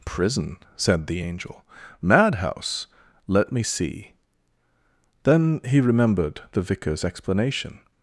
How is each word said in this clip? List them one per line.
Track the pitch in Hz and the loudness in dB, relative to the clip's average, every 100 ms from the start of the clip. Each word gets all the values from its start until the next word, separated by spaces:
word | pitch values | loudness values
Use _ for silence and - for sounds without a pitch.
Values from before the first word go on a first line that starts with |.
"Prison," | - - 92 113 73 - - | -8 -2 0 0 -6 -10 -20
said | - - 85 78 | -4 0 0 0
the | 87 | -6
Angel. | 87 87 - - _ - - - | -6 -10 -12 -18 _ -20 -20 -4
"Madhouse! | 87 139 220 110 92 - - - - _ _ _ - | 4 6 4 0 -4 -6 -10 -10 -12 _ _ _ 0
Let | 95 - | 0 0
me | 123 | -4
see." | 107 - 82 - - _ _ _ _ _ _ _ _ _ _ _ | -4 -4 -6 -6 -18 _ _ _ _ _ _ _ _ _ _ _
Then | - 160 160 156 | 2 4 4 0
he | 127 143 | 2 2
remembered | 123 117 117 92 76 - - | 4 4 4 2 -2 -6 -6
the | 104 | -4
Vicar's | 90 98 - 78 | -2 -4 -2 -4
explanation. | 90 - - 95 123 - - - _ _ | -4 -6 -4 -2 -2 -4 -10 -16 _ _